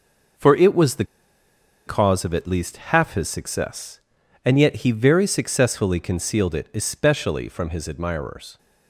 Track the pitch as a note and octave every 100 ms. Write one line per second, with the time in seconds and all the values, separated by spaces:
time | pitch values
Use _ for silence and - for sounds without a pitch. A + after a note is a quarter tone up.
0 | _ _ _ _ C#3+ D3 F#3 F3 D3 -
1 | G#2+ _ _ _ _ _ _ _ - -
2 | G2+ F#2 F#2 E2 - F2+ F2 - - E3
3 | D#3+ G2+ E2 - - - - - - -
4 | _ _ _ _ B2+ C3+ D3 - B2+ A2
5 | C3 E3+ G3 - C3 - B2 - G2 F2
6 | - F2 - A2 F2+ D2+ - E2+ - -
7 | D3+ D3 G2+ C#2 A1+ - E2 E2 D#2 C#2+
8 | F2 D#2+ B1+ - - - _ _